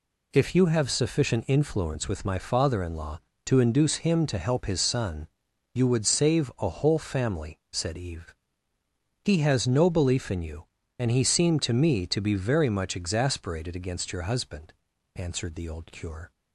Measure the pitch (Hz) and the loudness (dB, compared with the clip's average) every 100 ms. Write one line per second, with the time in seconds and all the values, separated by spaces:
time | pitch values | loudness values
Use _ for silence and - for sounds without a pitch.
0 | _ _ _ 143 - 175 180 160 131 - | _ _ _ 0 4 4 4 2 0 -2
1 | 123 - 143 113 - 135 147 107 82 78 | -2 0 0 0 2 2 2 -2 -4 -4
2 | - 101 98 92 - 120 143 110 87 82 | -6 -4 -4 -4 -2 0 2 0 -4 -6
3 | 76 82 _ _ - 101 120 123 151 - | -8 -12 _ _ 2 4 6 4 2 2
4 | 160 165 151 101 80 123 - 90 - 120 | 0 0 0 -2 -2 -2 -2 -2 -2 -2
5 | 107 78 78 _ _ _ _ 120 127 120 | -4 -6 -12 _ _ _ _ 0 2 2
6 | 104 - 147 165 127 - 98 - 147 160 | 0 2 2 2 0 -4 -4 0 2 2
7 | - 139 120 85 78 - _ - 87 82 | -2 -2 -2 -4 -8 -14 _ -6 -6 -8
8 | 87 82 - _ _ _ _ _ _ _ | -10 -12 -14 _ _ _ _ _ _ _
9 | _ _ - 185 147 131 123 127 180 165 | _ _ 0 2 4 2 4 4 4 4
10 | 131 131 - 92 82 78 - _ _ - | 2 2 0 -6 -6 -12 -18 _ _ -4
11 | 120 123 123 - 170 156 - 120 165 110 | 0 2 2 2 2 2 2 2 4 2
12 | 90 - 101 101 95 151 139 98 95 92 | -2 -2 0 0 2 2 2 0 -2 -6
13 | 85 110 135 - - 80 85 90 90 87 | -2 0 0 -2 -6 -8 -8 -8 -8 -8
14 | - 90 85 123 - - 80 _ _ _ | -6 -6 -4 -4 -6 -12 -18 _ _ _
15 | _ - 87 - 90 80 82 80 82 - | _ -10 -8 -6 -8 -8 -8 -10 -14 -14
16 | 85 78 87 _ _ | -12 -12 -16 _ _